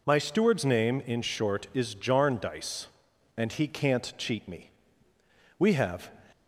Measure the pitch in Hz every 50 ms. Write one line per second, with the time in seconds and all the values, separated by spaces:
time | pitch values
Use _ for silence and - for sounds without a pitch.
0 | _ 147 147 151 - - - 220 226 233 226 165 143 139 127 113 110 117 127 139
1 | 131 - 120 120 113 - - - 113 104 98 101 - - - 131 123 110 110 98
2 | - 123 131 135 143 143 127 104 - 90 78 78 - - - - - - _ _
3 | _ _ _ _ _ _ _ - 117 107 - - 156 143 - - 143 139 127 120
4 | - - - - - - 117 104 - - 87 82 - _ _ _ _ _ _ _
5 | _ _ _ _ _ _ _ _ _ _ _ _ 165 214 190 135 113 90 87 90
6 | - - - - - - - _ _